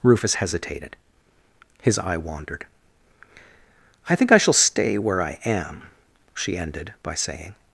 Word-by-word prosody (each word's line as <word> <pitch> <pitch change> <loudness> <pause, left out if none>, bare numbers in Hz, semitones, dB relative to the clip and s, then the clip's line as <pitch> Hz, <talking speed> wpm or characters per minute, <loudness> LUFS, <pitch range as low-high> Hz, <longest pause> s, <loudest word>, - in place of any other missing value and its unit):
Rufus 120 -3 +5
hesitated. - - -6 0.8
His - - +2
eye 90 -2 -3
wandered. 80 -2 -11 1.4
'I 175 - +4
think 250 +4 +2
I 220 - +12
shall 185 - +4
stay 105 -2 +4
where 100 -3 -1
I 80 - -6
am,' - - -4 0.5
she 85 - -4
ended 80 -2 -10
by - - -8
saying. 90 +2 -5
95 Hz, 130 wpm, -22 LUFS, 80-115 Hz, 1.4 s, I